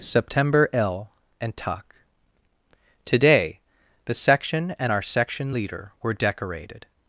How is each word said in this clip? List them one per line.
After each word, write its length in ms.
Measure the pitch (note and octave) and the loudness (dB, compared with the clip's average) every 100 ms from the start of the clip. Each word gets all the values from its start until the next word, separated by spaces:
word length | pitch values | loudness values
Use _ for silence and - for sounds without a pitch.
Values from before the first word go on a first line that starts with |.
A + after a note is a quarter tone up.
September 640 | - A#2+ - C#3 C#3+ D3+ D3 | 2 0 0 -2 2 4 4
l 380 | B2 G#2 F#2 G#2+ _ _ _ | 2 0 -2 -12 _ _ _
and 160 | A#2 - | -8 -6
tuck 400 | - F2+ - _ _ _ _ _ _ _ _ - _ _ - | -6 -8 -12 _ _ _ _ _ _ _ _ -20 _ _ -2
today 540 | B2 C#3+ C#3 D#2+ - _ _ _ _ - | 4 6 6 2 -8 _ _ _ _ -6
the 80 | |
Section 600 | A#2+ - C#3+ - D#3+ F3 - | 0 4 4 2 -4 -6 -4
and 120 | B2+ | -2
our 120 | G#2 | 0
Section 540 | - B2 A#2 - C3+ | 0 0 -2 -4 -4
leader 400 | B2+ G2 - G2+ _ | -4 -6 -8 -14 _
were 100 | A#2 | -6
decorated. 720 | A2 G#2 - F#2+ E2 D2+ - - _ | 0 -2 -2 -8 -8 -12 -18 -20 _